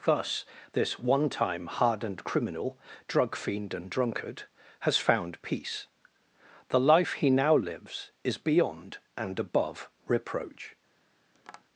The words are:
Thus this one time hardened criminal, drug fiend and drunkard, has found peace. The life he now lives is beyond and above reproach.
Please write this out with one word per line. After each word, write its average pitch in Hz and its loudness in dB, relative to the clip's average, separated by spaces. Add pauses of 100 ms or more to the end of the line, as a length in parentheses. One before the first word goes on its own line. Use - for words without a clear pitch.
Thus - 0 (260)
this - -2
one 139 2
time 90 -2
hardened 107 0
criminal, 110 -2 (280)
drug 131 0
fiend 101 -4
and 90 -8
drunkard, 120 -4 (360)
has - 0
found 92 0
peace. - -6 (840)
The 127 2
life 151 6
he 139 4
now 139 6
lives 90 -4 (100)
is 123 0
beyond 120 0 (180)
and 95 -4
above 98 -2 (160)
reproach. - -4 (1000)